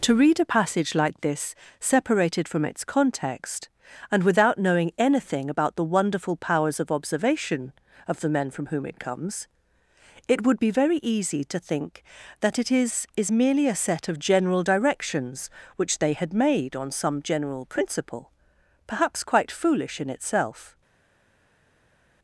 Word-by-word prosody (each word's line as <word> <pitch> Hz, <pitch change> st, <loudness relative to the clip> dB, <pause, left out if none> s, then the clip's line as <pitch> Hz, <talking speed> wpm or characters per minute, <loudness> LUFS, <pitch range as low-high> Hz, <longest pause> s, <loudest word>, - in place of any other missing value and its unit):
To 235 Hz, -, +5 dB
read 305 Hz, +8 st, +6 dB
a 345 Hz, -, +4 dB
passage 190 Hz, -, +1 dB
like 155 Hz, -1 st, +1 dB
this 150 Hz, -2 st, -3 dB, 0.3 s
separated 195 Hz, -, +2 dB
from 160 Hz, -3 st, -1 dB
its -, -, -6 dB
context 275 Hz, -3 st, -1 dB, 0.4 s
and 205 Hz, -3 st, +3 dB
without 210 Hz, +4 st, +5 dB
knowing 175 Hz, -4 st, +2 dB
anything 230 Hz, -, +1 dB
about 150 Hz, 0 st, -1 dB
the 170 Hz, -, -1 dB
wonderful 190 Hz, +1 st, +1 dB
powers 155 Hz, -2 st, 0 dB
of 165 Hz, -, -3 dB
observation 155 Hz, -, -1 dB, 0.4 s
of 170 Hz, -, -4 dB
the 160 Hz, -, -1 dB
men 140 Hz, -2 st, 0 dB
from 145 Hz, +2 st, -9 dB
whom 145 Hz, -3 st, -4 dB
it -, -, -13 dB
comes, 145 Hz, +11 st, -7 dB, 0.8 s
it 245 Hz, -3 st, +3 dB
would 260 Hz, 0 st, +4 dB
be 220 Hz, 0 st, +2 dB
very 285 Hz, +9 st, +3 dB
easy 195 Hz, -11 st, -1 dB
to 180 Hz, +6 st, -5 dB
think 155 Hz, -4 st, -6 dB, 0.4 s
that 210 Hz, +1 st, +1 dB
it 245 Hz, 0 st, -1 dB
is 250 Hz, -3 st, +2 dB
is 215 Hz, -1 st, 0 dB
merely 265 Hz, +5 st, +4 dB
a 230 Hz, -, 0 dB
set 170 Hz, -1 st, -1 dB
of 170 Hz, -4 st, -3 dB
general 185 Hz, +2 st, +3 dB
directions 175 Hz, -, 0 dB, 0.2 s
which 185 Hz, -, 0 dB
they 155 Hz, -2 st, +2 dB
had 175 Hz, +4 st, -5 dB
made 220 Hz, -, +1 dB
on 135 Hz, +1 st, -7 dB
some 145 Hz, -1 st, -1 dB
general 145 Hz, -4 st, -3 dB
principle, 375 Hz, -, -5 dB, 0.5 s
perhaps 335 Hz, -, -1 dB
quite -, -, +2 dB
foolish 330 Hz, -, -1 dB
in 140 Hz, -3 st, -5 dB
itself. 130 Hz, -, -3 dB
180 Hz, 155 wpm, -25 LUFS, 150-235 Hz, 0.8 s, read